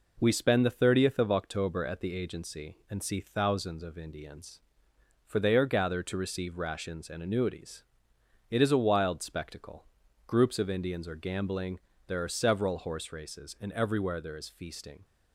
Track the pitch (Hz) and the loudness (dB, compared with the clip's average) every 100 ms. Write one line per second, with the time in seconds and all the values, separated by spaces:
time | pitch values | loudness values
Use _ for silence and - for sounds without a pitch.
0 | _ - 117 - - 120 123 - 123 123 | _ 2 2 4 4 6 4 6 6 8
1 | 135 127 107 98 - 104 98 90 76 90 | 6 4 2 2 2 -2 0 0 -4 -4
2 | 92 92 90 85 85 80 76 - _ 101 | -4 -4 -6 -8 -10 -10 -12 -16 _ -8
3 | - 98 - - 101 101 87 82 85 80 | -4 -6 -4 0 0 0 -4 -8 -10 -10
4 | 80 76 76 76 - - _ _ _ _ | -12 -12 -14 -16 -18 -20 _ _ _ _
5 | _ _ _ 107 104 117 139 110 92 90 | _ _ _ 0 4 4 4 2 2 -2
6 | - 95 92 - 87 87 82 78 - 80 | -2 -4 -4 -4 -6 -4 -6 -6 -8 -12
7 | - 80 85 113 117 80 - - _ _ | -12 -8 -2 2 2 -2 -16 -20 _ _
8 | _ _ _ _ _ 117 139 143 107 101 | _ _ _ _ _ 2 4 6 6 4
9 | 95 85 - - 80 - - - _ _ | 2 -2 -6 -6 -8 -14 -16 -18 _ _
10 | _ _ - 117 123 - 98 92 92 87 | _ _ 0 4 4 4 -2 -2 -2 -6
11 | 85 80 92 95 98 95 92 92 _ _ | -8 -8 -4 -4 -2 -4 -4 -8 _ _
12 | - 92 85 - 117 101 101 85 90 80 | -6 -4 -4 0 2 2 0 -2 -6 -8
13 | - 80 78 - 73 - 101 95 110 107 | -8 -12 -14 -14 -16 -12 -8 -2 0 0
14 | 95 85 80 78 - _ 87 - 80 73 | -2 -4 -8 -10 -14 _ -14 -12 -16 -18
15 | - _ _ | -20 _ _